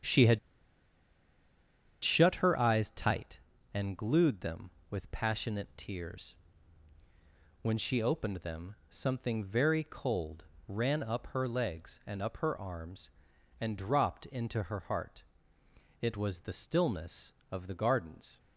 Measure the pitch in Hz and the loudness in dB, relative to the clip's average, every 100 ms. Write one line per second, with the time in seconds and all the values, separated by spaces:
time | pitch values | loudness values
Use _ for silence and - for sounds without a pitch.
0 | - - 113 113 _ _ _ _ _ _ | 4 8 8 8 _ _ _ _ _ _
1 | _ _ _ _ _ _ _ _ _ _ | _ _ _ _ _ _ _ _ _ _
2 | - - 170 - 185 147 120 110 107 - | 0 6 6 6 2 6 4 4 2 0
3 | 110 - - - - _ _ 101 101 92 | 0 0 -4 -20 -20 _ _ -4 -2 -2
4 | 107 156 165 98 92 85 98 - - 101 | 2 4 4 2 -6 -6 -12 -16 -8 -8
5 | - - 113 110 - 104 101 - - 92 | -6 -4 -2 -2 -4 -4 -6 -12 -8 -8
6 | 85 - - - - - - - - - | -8 -10 -16 -18 -20 -20 -20 -20 -20 -20
7 | - - - - - _ 113 110 - 123 | -20 -20 -20 -20 -20 _ 0 0 0 2
8 | 113 160 107 90 85 80 90 107 _ - | 2 0 -2 -4 -4 -6 -8 -14 _ -4
9 | 135 131 123 113 98 110 151 160 156 - | -2 0 -2 -2 -2 0 2 0 -4 -6
10 | 135 101 78 80 - - - 101 123 151 | -2 -2 -2 -10 -18 -20 -8 -2 0 0
11 | 113 117 - 131 131 120 110 82 - - | -2 -4 -4 -4 -2 0 -2 -4 -12 -16
12 | - 101 98 - 160 - 95 85 82 95 | -10 -6 -6 -2 -2 -2 -6 -8 -10 -12
13 | - - - _ _ - 113 101 98 143 | -16 -18 -20 _ _ -6 -4 -2 0 2
14 | 120 - - 131 117 117 95 104 - 98 | 2 -2 -10 -6 -2 -2 -2 -6 -2 -4
15 | 85 - - _ _ _ _ - _ _ | -4 -14 -20 _ _ _ _ -20 _ _
16 | 117 101 104 92 - - - 165 170 87 | -4 0 -2 -2 -6 -6 0 2 2 0
17 | 82 - - _ _ 95 90 92 110 127 | -4 -6 -8 _ _ -8 -6 0 2 2
18 | 82 78 - - _ | 0 -14 -16 -18 _